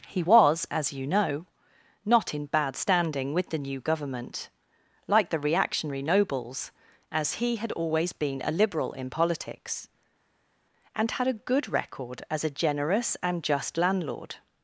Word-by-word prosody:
He 185 -3 -2
was, 175 -4 +7
as 150 -2 0
you 135 0 -5
know, 180 -5 +1 0.6
not 230 -3 +4
in 145 0 -4
bad 145 -3 0
standing 155 -7 +1
with 180 +2 0
the 160 - -2
new 135 -1 -5
Government, 140 -5 -4 0.6
like 210 -3 +4
the 160 -3 0
reactionary 150 -3 0
nobles, 140 - 0 0.4
as 155 +8 -1
he 240 -1 +1
had 225 +1 -4
always 165 +1 0
been 135 -3 -3
a - - -1
liberal 190 -2 +1
in 130 -2 -7
politics, 165 +2 -2 1.1
and 225 +2 +1
had 250 0 0
a 245 -5 -1
good 265 +6 0
record 125 -1 -4
as 155 0 -1
a 155 - +1
generous 155 - +1
and 175 -2 -1
just 145 +2 -1
landlord. 180 -3 -1
160 Hz, 150 wpm, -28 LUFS, 145-190 Hz, 1.1 s, was